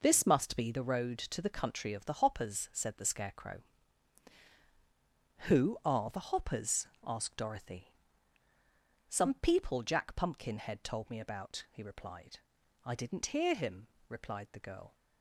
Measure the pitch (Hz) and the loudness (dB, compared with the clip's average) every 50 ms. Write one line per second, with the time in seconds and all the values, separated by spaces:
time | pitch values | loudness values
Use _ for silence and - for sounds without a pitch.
0 | - 294 320 - - 196 156 135 - - - - 117 113 113 135 123 123 131 123 | 8 8 6 6 8 6 6 6 6 -2 -2 -2 -2 0 -2 -2 0 2 2 2
1 | 120 123 120 113 - - - - 170 202 - - - 120 - - - 107 104 101 | 2 0 -2 -4 -6 -6 -6 -2 -2 -2 0 0 -2 0 -2 -2 -4 -4 -4 -4
2 | - - 147 - - - - - 120 107 104 - - - - - - 113 - - | -4 -6 0 4 4 4 4 2 -4 -2 -2 -6 -6 -6 -6 -4 -4 -4 -4 -2
3 | 101 - - - 101 98 - - - 101 95 - - _ _ _ _ _ _ _ | -4 -2 -2 -2 -4 -6 -6 -8 -10 -10 -10 -10 -14 _ _ _ _ _ _ _
4 | _ _ _ - _ - - - - - - - - _ _ - _ _ _ _ | _ _ _ -20 _ -20 -20 -20 -20 -20 -20 -20 -20 _ _ -20 _ _ _ _
5 | _ _ _ _ _ _ _ - - - 202 135 127 190 240 - - 156 135 117 | _ _ _ _ _ _ _ -10 4 6 6 8 8 4 2 0 0 2 2 2
6 | 104 117 - 196 - - 381 381 - - - 110 107 - - - - - _ _ | 0 -2 -6 -6 -4 0 -2 -2 0 0 -2 -2 0 0 -2 -2 -2 -6 _ _
7 | - - 117 110 - - _ - 113 92 90 92 - - 90 90 - - _ _ | -6 -6 -4 -4 -4 -6 _ -6 -6 -4 -6 -8 -10 -10 -12 -12 -12 -18 _ _
8 | _ _ _ _ _ _ _ _ _ _ _ _ _ _ _ _ _ _ _ _ | _ _ _ _ _ _ _ _ _ _ _ _ _ _ _ _ _ _ _ _
9 | _ _ - - 185 269 269 - - 339 339 381 - - 135 123 113 - 156 151 | _ _ 2 2 4 4 4 4 4 6 6 6 4 2 -2 -2 0 2 2 2
10 | - - - - 180 175 139 - - 123 107 107 - - 104 - _ - - 110 | 0 0 -2 0 0 0 0 -4 -6 -6 -6 -4 -6 -6 -8 -6 _ -6 -4 -4
11 | 107 - 117 110 110 - 107 98 95 - - - - _ _ - 107 101 - - | -4 -6 -8 -8 -6 -6 -8 -8 -8 -8 -10 -10 -10 _ _ -12 -12 -10 -10 -10
12 | - 95 90 90 - - - - _ _ _ _ _ _ _ _ _ 123 120 - | -12 -12 -12 -12 -16 -18 -20 -20 _ _ _ _ _ _ _ _ _ -6 -4 -4
13 | 120 - - 180 - - - 294 339 359 330 214 147 104 90 95 110 _ _ _ | -4 -6 -4 -4 -4 -2 0 2 2 2 2 2 0 -4 -4 -8 -16 _ _ _
14 | - _ 113 - - - 110 101 104 _ - 104 - 101 95 95 92 98 _ _ | -14 _ -12 -10 -8 -6 -6 -6 -8 _ -14 -14 -12 -12 -12 -12 -14 -16 _ _
15 | _ _ _ _ | _ _ _ _